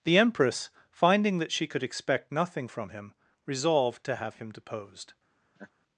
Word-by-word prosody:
The 170 +2 +5
empress, 225 +2 +4 0.2
finding 190 +2 +4
that 160 - -3
she 160 - 0
could 145 -3 -5
expect 130 +2 -2
nothing 155 -4 -3
from 110 -2 -10
him, 100 +1 -15 0.3
resolved 135 -4 +1
to 130 -3 -3
have 110 -1 -8
him 110 -2 -13
deposed. 100 -4 -13
135 Hz, 150 wpm, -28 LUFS, 110-170 Hz, 0.3 s, The